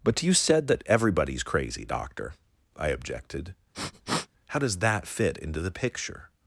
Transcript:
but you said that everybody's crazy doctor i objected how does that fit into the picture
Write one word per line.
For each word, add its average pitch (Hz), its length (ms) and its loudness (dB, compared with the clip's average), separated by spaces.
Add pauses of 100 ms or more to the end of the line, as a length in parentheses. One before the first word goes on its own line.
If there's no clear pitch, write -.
but 117 200 2
you 180 100 4
said 156 340 4
that - 200 2
everybody's 85 560 4
crazy 62 420 -2
doctor 55 500 -6 (400)
i 76 140 -4
objected 65 680 -6 (960)
how 151 80 -2
does 120 180 0
that 107 300 0
fit 101 300 0
into 78 220 -6
the 90 120 -2
picture - 580 -6 (180)